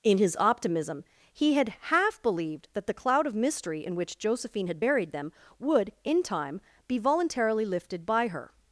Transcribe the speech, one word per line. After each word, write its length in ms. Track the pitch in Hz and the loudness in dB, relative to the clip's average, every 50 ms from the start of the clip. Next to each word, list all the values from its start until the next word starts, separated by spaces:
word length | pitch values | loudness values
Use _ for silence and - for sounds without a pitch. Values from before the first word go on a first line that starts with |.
| - | 6
In 140 | 220 196 | 4 6
his 180 | 190 208 180 160 - | 6 4 2 2 2
optimism 640 | 190 214 240 - - 202 170 165 151 165 156 143 - _ _ _ _ _ _ | 2 2 2 2 0 -2 0 0 -2 -4 -8 -10 -12 _ _ _ _ _ _
he 200 | - 294 302 277 | 0 2 4 4
had 220 | 285 262 214 - - | 4 2 0 -4 -12
half 400 | - - 311 349 392 440 - - | -4 0 2 2 2 2 -2 0
believed 460 | - 240 185 165 165 160 156 - - _ _ | -2 -2 0 0 -4 -4 -6 -10 -12 _ _
that 140 | 208 - | -6 -6
the 60 | - 196 | -6 -8
cloud 320 | - - 254 254 285 311 | -2 0 2 2 2 2
of 100 | 285 208 | 0 0
mystery 500 | 214 233 294 311 - - 175 156 156 - | 0 0 0 -2 -2 -6 -6 -6 -6 -6
in 100 | 180 175 | -6 -4
which 220 | 175 175 - - | -4 -4 -4 -6
Josephine 500 | _ - 214 240 247 - 240 - 208 185 | _ -2 -2 -2 -2 -4 -8 -6 -4 -4
had 140 | 170 165 156 | -4 -4 -2
buried 340 | 220 254 294 254 185 160 | 0 0 2 0 -2 -2
them 200 | 143 147 143 160 _ - - - - _ | -6 -8 -8 -8 _ -14 -20 -20 -16 _
would, 320 | 233 285 320 240 196 202 _ _ _ | -2 2 2 2 2 0 _ _ _
in 180 | 247 311 359 | 0 0 0
time, 380 | 349 - 202 160 147 139 147 202 _ _ _ _ _ | 0 0 -2 -2 -2 -4 -8 -10 _ _ _ _ _
be 120 | - 247 240 | -4 -4 0
voluntarily 680 | 208 269 302 339 349 311 - 254 226 220 220 220 220 | 2 2 2 2 0 -2 0 0 0 0 2 0 0
lifted 400 | 202 185 175 - _ 190 175 165 | -2 -2 -4 -4 _ -10 -8 -2
by 220 | 196 220 226 240 226 | 0 0 0 0 0
her. 240 | 165 143 120 - _ _ _ _ | -4 -8 -10 -12 _ _ _ _